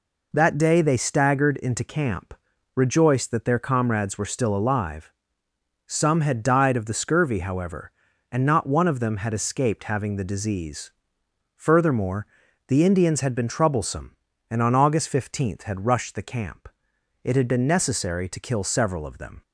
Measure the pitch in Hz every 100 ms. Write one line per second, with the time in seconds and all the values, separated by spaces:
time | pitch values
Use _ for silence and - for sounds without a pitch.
0 | _ _ _ 143 160 147 160 170 151 127
1 | - 151 139 139 147 139 127 117 - 151
2 | 135 87 _ - _ _ _ - 131 156
3 | 160 131 - 117 - 120 - 127 123 107
4 | 101 - 104 - 117 101 113 135 85 76
5 | - _ _ _ _ _ _ _ _ -
6 | 151 165 151 120 120 127 135 123 110 110
7 | - 160 160 101 90 92 87 78 - _
8 | _ _ _ 120 135 160 - 143 180 131
9 | 113 107 110 107 - - 127 95 - 107
10 | 104 101 92 98 107 98 80 73 - _
11 | _ _ _ _ _ _ - 165 165 123
12 | 92 98 - _ _ _ _ 135 180 190
13 | 170 147 139 123 117 - 160 127 - 80
14 | 67 _ _ _ _ 113 120 127 147 151
15 | - 135 - - 127 - - 95 107 123
16 | - - - 123 92 - - _ _ _
17 | _ _ - 131 123 127 127 180 - -
18 | 92 87 92 - - 117 95 - 110 90
19 | 73 - 64 - _